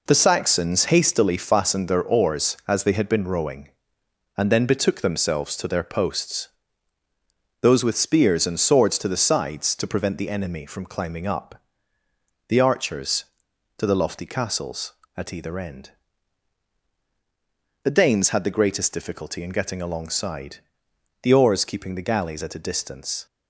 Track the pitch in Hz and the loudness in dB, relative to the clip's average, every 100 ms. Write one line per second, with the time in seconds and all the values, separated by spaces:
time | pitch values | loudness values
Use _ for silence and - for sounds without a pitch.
0 | - 143 196 180 - - 85 90 - 170 | 2 4 4 4 2 0 0 0 4 4
1 | 165 - 98 90 - 104 92 95 90 90 | 4 2 2 2 2 2 2 -2 0 0
2 | - 117 90 76 - - - 101 104 101 | 2 2 2 0 -4 -6 -2 0 2 0
3 | 101 110 92 90 76 67 73 _ _ _ | 0 0 0 -2 -4 -8 -16 _ _ _
4 | _ _ _ - 101 113 120 135 - - | _ _ _ -2 2 4 4 2 2 2
5 | 95 80 - 78 71 - 92 87 82 - | -2 0 0 -2 -4 -6 -2 -4 -2 -2
6 | 87 - - - - _ _ _ _ _ | -2 -4 -8 -10 -10 _ _ _ _ _
7 | _ _ _ _ _ _ 117 127 117 - | _ _ _ _ _ _ 4 6 4 -2
8 | - 160 117 85 90 85 - 143 104 - | 2 4 4 4 0 0 4 4 4 2
9 | 104 90 - 156 73 78 - - 101 104 | -2 0 0 0 -2 -6 -6 -4 -4 -2
10 | 101 95 92 104 92 85 71 - 92 - | -2 -4 -6 -4 -4 -6 -10 -12 -8 -6
11 | 85 82 92 85 - - _ _ _ _ | -6 -6 -4 -4 -6 -20 _ _ _ _
12 | _ _ _ _ _ 117 131 123 - 73 | _ _ _ _ _ 2 2 0 -6 -8
13 | 67 - - _ _ _ _ - 101 95 | -6 -6 -6 _ _ _ _ -4 0 2
14 | 80 - 85 - 113 - 67 - - _ | 0 -4 -8 -6 -4 -6 -8 -10 -14 _
15 | _ - 87 90 80 90 87 65 - _ | _ -12 -10 -8 -8 -8 -10 -14 -20 _
16 | _ _ _ _ _ _ _ _ _ _ | _ _ _ _ _ _ _ _ _ _
17 | _ _ _ _ _ _ _ _ 139 143 | _ _ _ _ _ _ _ _ 0 4
18 | 165 104 95 107 92 98 101 95 92 82 | 4 4 2 0 0 2 2 2 -6 -6
19 | - - 78 - 87 95 92 92 87 82 | -10 -10 -10 -8 -6 -6 -6 -6 -6 -6
20 | 82 - 98 76 69 - _ _ _ _ | -6 -6 -6 -8 -12 -16 _ _ _ _
21 | _ _ 123 131 123 95 - 101 95 92 | _ _ 4 6 6 4 -2 -6 -6 -6
22 | 90 110 87 78 80 87 82 87 - 67 | -2 -2 -2 -6 -8 -8 -6 -6 -8 -12
23 | - - - _ | -10 -12 -12 _